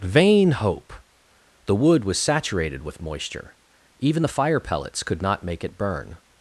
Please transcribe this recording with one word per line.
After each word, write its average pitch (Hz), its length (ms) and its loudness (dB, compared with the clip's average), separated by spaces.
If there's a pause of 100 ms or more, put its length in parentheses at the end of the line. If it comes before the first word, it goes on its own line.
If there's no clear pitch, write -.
Vain 180 520 6
hope! 104 400 -2 (720)
The 101 80 2
wood 139 300 4
was 95 120 0
saturated 82 640 -2
with 76 220 -12
moisture. - 520 -10 (440)
Even 156 240 0
the 151 80 0
fire 143 320 0
pellets - 440 -6
could 87 200 -4
not 98 200 0
make 85 220 -6
it - 100 -8
burn. 92 440 -6 (220)